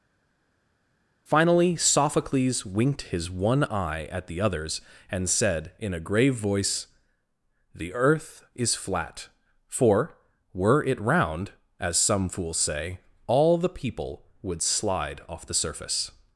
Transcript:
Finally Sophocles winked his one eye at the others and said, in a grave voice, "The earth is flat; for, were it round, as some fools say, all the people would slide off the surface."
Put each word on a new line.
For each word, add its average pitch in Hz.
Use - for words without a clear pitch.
Finally 170
Sophocles 143
winked 117
his 85
one 110
eye 80
at 90
the 85
others 82
and 92
said, 85
in 101
a 85
grave 113
voice, 101
"The 85
earth 147
is 117
flat; -
for, 117
were 107
it 127
round, 101
as 87
some 95
fools 85
say, 82
all 156
the 175
people 80
would 87
slide 78
off 85
the -
surface." -